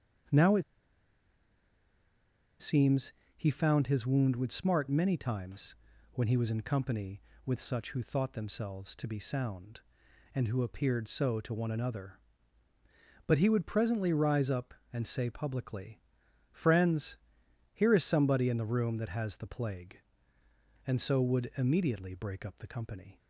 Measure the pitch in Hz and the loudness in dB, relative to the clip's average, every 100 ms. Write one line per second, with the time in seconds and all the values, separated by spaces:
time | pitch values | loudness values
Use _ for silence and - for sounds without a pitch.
0 | _ _ _ 143 180 208 - _ _ _ | _ _ _ 4 6 4 0 _ _ _
1 | _ _ _ _ _ _ _ _ _ _ | _ _ _ _ _ _ _ _ _ _
2 | _ _ _ _ _ _ - 147 139 135 | _ _ _ _ _ _ 0 4 6 4
3 | - _ _ _ 156 - 160 147 127 135 | 0 _ _ _ -2 2 2 4 2 0
4 | 120 139 135 120 127 - 185 170 135 143 | 2 4 4 2 -2 -2 0 0 2 0
5 | 190 175 127 104 92 98 - - - - | 2 0 -2 -4 -6 -12 -14 -18 -20 -20
6 | _ - 113 127 113 110 - 139 131 110 | _ -2 0 2 0 -2 -2 -2 -2 -4
7 | 98 98 - - - 127 - 123 - 127 | -6 -10 -16 -12 -6 -4 -2 -6 -4 -8
8 | - 139 131 - 107 - 104 95 92 - | -4 -4 -4 -6 -8 -6 -8 -8 -12 -10
9 | 110 107 - 139 123 92 90 113 _ _ | -8 -6 -4 -2 -2 -6 -14 -20 _ _
10 | _ _ _ 139 110 127 120 - 139 120 | _ _ _ -2 0 2 -2 0 0 0
11 | 110 - 135 113 - 110 113 113 123 110 | -2 -2 0 0 -4 -4 -2 -2 -2 -4
12 | 95 - _ _ _ _ _ _ _ _ | -12 -18 _ _ _ _ _ _ _ _
13 | _ - - 147 208 214 - 208 226 233 | _ -18 0 4 4 4 2 0 0 0
14 | 180 156 151 143 131 127 - - _ 120 | 0 2 2 2 2 -2 -4 -20 _ -6
15 | 113 - 120 - 147 127 - 101 101 110 | -4 -2 -4 -4 -6 -6 -8 -12 -12 -18
16 | _ _ _ _ _ - 165 165 175 156 | _ _ _ _ _ 0 4 4 4 2
17 | - - _ _ _ _ _ _ 220 202 | -4 -12 _ _ _ _ _ _ 4 6
18 | - 156 139 135 127 117 107 123 117 113 | 4 2 4 2 2 0 0 0 0 -2
19 | 110 110 110 - 107 - 113 92 90 - | -4 -4 -6 -6 -12 -6 -6 -6 -14 -20
20 | _ _ _ _ _ _ _ _ - 127 | _ _ _ _ _ _ _ _ -2 -2
21 | - 135 127 127 120 - 127 175 170 101 | 2 2 2 2 -2 0 2 2 2 -2
22 | 92 92 104 95 101 - - 123 113 101 | -8 -6 -6 -6 -10 -10 -10 -8 -8 -10
23 | 98 - | -12 -20